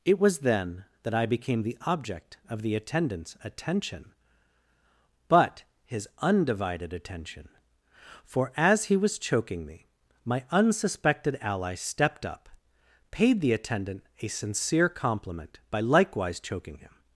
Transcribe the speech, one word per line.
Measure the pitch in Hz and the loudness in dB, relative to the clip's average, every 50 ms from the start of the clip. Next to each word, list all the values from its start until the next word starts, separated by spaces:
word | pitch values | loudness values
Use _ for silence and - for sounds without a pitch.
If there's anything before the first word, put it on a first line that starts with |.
| _ | _
It | 170 196 180 | 4 4 6
was | 196 208 180 156 | 6 4 4 4
then | 135 127 113 101 92 90 87 92 - _ _ _ _ | 2 2 2 4 2 -4 -8 -10 -14 _ _ _ _
that | 120 107 | -2 0
I | 117 117 | 0 2
became | 107 120 117 - - 123 113 104 | 2 0 -2 0 -2 -2 0 -2
the | 113 120 _ - | -4 -6 _ -4
object | 160 180 165 117 104 92 78 _ _ - _ _ - | -4 -4 -4 -4 -8 -10 -10 _ _ -20 _ _ -10
of | 117 107 | -10 -6
the | 107 113 107 | -4 -2 -2
attendant's | 107 107 - - 160 175 135 101 82 80 - - _ - | -2 -4 -4 -2 -2 -2 -2 -4 -8 -10 -14 -18 _ -16
attention | - _ - - 156 175 202 - - - 78 78 - _ _ _ _ _ _ _ _ _ _ _ _ _ _ _ _ _ _ _ _ _ _ _ | -14 _ -10 -6 -4 -4 -2 -4 -4 -10 -12 -16 -20 _ _ _ _ _ _ _ _ _ _ _ _ _ _ _ _ _ _ _ _ _ _ _
but | _ 160 175 135 98 - - - _ _ _ _ | _ 6 6 6 4 -2 -14 -20 _ _ _ _
his | _ 127 104 - - _ - | _ -6 -6 -6 -8 _ -2
undivided | - 165 208 202 165 127 110 95 101 90 87 82 87 80 | 0 2 2 2 2 0 0 -2 -2 -4 -4 -6 -6 -8
attention | 90 85 _ - 92 85 80 - - - 76 - _ _ _ _ _ _ _ _ _ - - - - - _ | -8 -10 _ -10 -12 -12 -12 -12 -14 -16 -18 -20 _ _ _ _ _ _ _ _ _ -20 -20 -20 -20 -20 _
for | - - 131 127 131 - | -4 -2 -2 -2 -2 0
as | - 156 185 214 208 - | 2 4 6 6 4 4
he | - 196 | 2 2
was | 190 202 208 - | 2 2 0 -2
choking | - - - - 117 110 - 98 85 80 | -4 -4 0 0 0 0 -2 -8 -8 -8
me, | 73 80 87 _ _ _ _ _ _ _ _ _ | -12 -14 -18 _ _ _ _ _ _ _ _ _
my | 117 120 127 123 _ | -4 -4 -4 -4 _
unsuspected | 165 185 214 226 214 - - 196 - - - 156 143 - - 151 131 - | 2 4 4 4 2 2 -2 -4 -4 0 0 0 0 2 -2 -4 -4 -2
ally | - 107 101 95 90 90 92 | -4 -4 -4 -2 -4 -6 -6
stepped | - - - - - 147 151 - - - | -8 -8 -10 0 0 0 0 0 -6 -10
up | 90 - - _ - - _ _ _ _ _ _ _ _ _ _ _ | -10 -10 -12 _ -20 -20 _ _ _ _ _ _ _ _ _ _ _
paid | - - 208 254 254 202 | 0 2 4 4 4 4
the | 156 123 | 2 2
attendant | 113 107 - - 123 101 98 98 95 92 _ _ _ - | 2 0 -2 -4 -4 -4 -4 -6 -8 -12 _ _ _ -10
a | - | -10
sincere | 104 - - - 104 104 - - - 160 160 175 170 | -8 -6 -6 -6 -6 -4 -4 -2 0 2 2 2 2
compliment | - - - 123 110 104 - 95 85 82 76 - - - _ _ | 0 -2 -2 -2 -2 -2 -6 -10 -10 -10 -12 -14 -20 -20 _ _
by | - 107 | -4 -2
likewise | 110 117 143 175 196 - - 110 92 90 87 - | 0 4 6 4 4 4 0 -4 -4 -4 -4 -8
choking | - - 101 87 - - 73 | -8 -8 -8 -8 -8 -12 -16
him. | 73 - - _ _ _ _ _ | -16 -20 -20 _ _ _ _ _